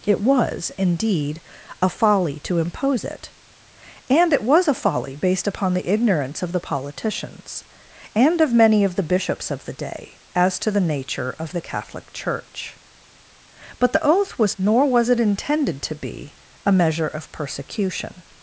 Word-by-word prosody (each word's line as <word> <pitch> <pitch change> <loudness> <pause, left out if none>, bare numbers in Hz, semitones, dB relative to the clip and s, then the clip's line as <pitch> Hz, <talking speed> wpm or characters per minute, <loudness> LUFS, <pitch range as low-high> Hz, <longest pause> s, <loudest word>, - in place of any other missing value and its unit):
It 205 -1 +2
was, 250 -6 +1
indeed, 170 -4 0 0.4
a 185 - +4
folly 190 - +2
to 175 +4 -3
impose 235 - -1
it, - - -9 0.8
and 330 +4 +5
it 275 - +3
was 315 +9 +5
a 290 - +5
folly 135 - -2
based 185 +5 0
upon 190 -2 -1
the 180 -1 -2
ignorance 190 - +1
of 180 -2 -3
the 180 - 0
politicians 145 +7 -6 0.5
(and 305 +10 +4
of 310 -5 +4
many 220 -3 +6
of 190 -3 0
the 195 - 0
bishops 180 +3 -1
of - - -6
the - - -8
day) - - -10 0.2
as 180 +1 +3
to 215 - -1
the 205 -1 +2
nature 140 -6 -3
of 160 -1 -7
the 175 -1 -4
Catholic - - -9
Church. - - -6 1.0
But 250 0 +2
the - - +2
oath 375 +4 +2
was 210 -4 +2
nor 215 +8 +4
was 245 -3 +3
it 245 -1 +4
intended 220 - 0
to 155 - -4
be, 145 -1 -10 0.3
a 200 - +4
measure 165 -4 +3
of 155 +1 -9
persecution. 180 - -5
190 Hz, 165 wpm, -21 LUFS, 165-235 Hz, 1.0 s, many